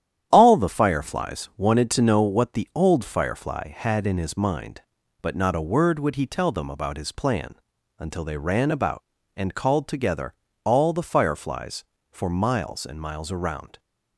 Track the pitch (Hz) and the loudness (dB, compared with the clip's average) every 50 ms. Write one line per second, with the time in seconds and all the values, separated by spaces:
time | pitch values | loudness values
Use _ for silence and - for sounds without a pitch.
0 | _ _ _ _ _ _ - 190 226 240 226 147 101 82 - - 113 101 82 73 | _ _ _ _ _ _ 8 10 10 10 8 6 2 -2 2 2 2 4 4 0
1 | 73 - - 58 - - - - - - _ - 95 107 113 120 123 113 - - | -4 -4 -6 -6 -6 -6 -8 -12 -12 -14 _ 0 2 4 4 4 4 2 2 2
2 | 120 113 107 107 107 104 95 110 123 - _ 117 98 _ _ 156 185 190 175 131 | 4 4 6 4 4 2 2 0 0 0 _ -6 -6 _ _ 2 4 4 4 4
3 | 107 - - 90 73 62 58 - - - 71 71 - 73 73 - - 117 110 107 | 0 -4 -4 -2 -2 -2 -4 -8 -8 -8 -6 -6 -8 -10 -14 -6 -4 -2 -2 0
4 | 98 104 95 90 82 78 - 101 101 101 87 65 53 53 - - _ _ _ _ | 0 0 0 0 -2 -4 -2 -2 -2 -2 -2 -4 -8 -12 -16 -18 _ _ _ _
5 | _ _ _ _ - 82 - 90 95 92 85 82 78 80 104 143 165 175 165 151 | _ _ _ _ -6 -6 -2 0 0 0 0 0 -2 0 2 2 2 2 0 0
6 | 143 147 127 135 139 - - - 185 170 110 85 73 69 69 71 73 71 73 76 | -4 -4 -2 -2 -4 -4 -2 -2 -2 0 0 -2 -6 -6 -8 -6 -6 -6 -6 -8
7 | 76 - - - - 139 117 82 62 62 - _ _ _ _ _ _ _ _ _ | -10 -10 -10 -4 -2 -2 -2 -2 -4 -8 -14 _ _ _ _ _ _ _ _ _
8 | 80 78 - 87 78 78 76 73 71 85 95 113 135 151 156 135 107 82 - - | -10 -8 -6 -6 -6 -6 -6 -4 -2 0 0 2 2 0 0 -2 -2 -4 -4 -8
9 | _ _ _ _ _ _ _ - 98 95 - - - 131 139 156 143 - - 139 | _ _ _ _ _ _ _ -6 -6 -6 -6 -2 0 0 0 0 -2 -4 -6 -2
10 | 123 98 85 73 67 62 _ _ _ _ _ _ _ 104 117 135 151 165 165 175 | -2 -2 -2 -2 -6 -10 _ _ _ _ _ _ _ 2 2 2 2 2 0 -4
11 | 165 - - 151 113 82 76 - - 78 65 62 60 - - - - _ _ _ | -6 0 0 2 2 2 -2 -4 -6 -8 -8 -8 -8 -10 -12 -14 -16 _ _ _
12 | _ _ _ - 104 87 87 90 101 120 127 110 76 55 55 - - - 71 78 | _ _ _ -6 -4 -2 0 0 0 0 0 -2 -4 -6 -10 -12 -12 -12 -10 -10
13 | 78 76 78 78 80 82 98 87 87 85 76 69 - - - _ _ _ _ _ | -10 -10 -8 -10 -8 -8 -6 -4 -4 -4 -4 -6 -12 -18 -20 _ _ _ _ _
14 | _ _ _ | _ _ _